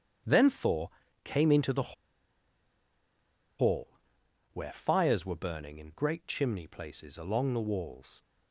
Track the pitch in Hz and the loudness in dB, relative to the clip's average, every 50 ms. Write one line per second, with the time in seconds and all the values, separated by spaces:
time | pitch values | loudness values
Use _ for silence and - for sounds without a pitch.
0 | _ _ _ _ _ 107 131 196 269 277 - - - 104 85 78 82 - _ _ | _ _ _ _ _ 4 6 6 6 6 4 2 0 0 0 0 -4 -8 _ _
1 | _ _ _ _ _ - - 139 160 156 147 147 135 - 131 135 127 - - _ | _ _ _ _ _ -4 0 2 6 6 6 6 4 2 0 -2 -2 -4 -10 _
2 | _ _ _ _ _ _ _ _ _ _ _ _ _ _ _ _ _ _ _ _ | _ _ _ _ _ _ _ _ _ _ _ _ _ _ _ _ _ _ _ _
3 | _ _ _ _ _ _ _ _ _ _ _ - 127 107 87 67 - _ _ _ | _ _ _ _ _ _ _ _ _ _ _ 2 2 2 2 0 -4 _ _ _
4 | _ _ _ _ _ _ _ _ _ _ _ - 76 73 - - - - 160 190 | _ _ _ _ _ _ _ _ _ _ _ -8 -8 -8 -10 -6 -2 0 2 2
5 | 175 151 120 95 85 95 87 78 92 87 82 78 73 73 76 76 78 78 - - | 4 2 2 0 0 -6 -6 -4 -4 -6 -6 -6 -8 -10 -12 -12 -14 -16 -6 -4
6 | 147 147 165 170 _ - - - 143 127 110 92 80 76 - - 82 78 - - | -4 -4 -4 -6 _ -10 -2 -2 0 0 0 -4 -6 -10 -12 -12 -10 -8 -10 -10
7 | - 73 71 - 80 90 104 120 135 135 123 120 110 107 104 95 85 71 64 65 | -12 -12 -12 -10 -6 -2 -2 0 0 0 0 -2 0 0 -2 -2 -4 -6 -10 -14
8 | - - - - _ _ _ _ _ _ | -16 -20 -20 -20 _ _ _ _ _ _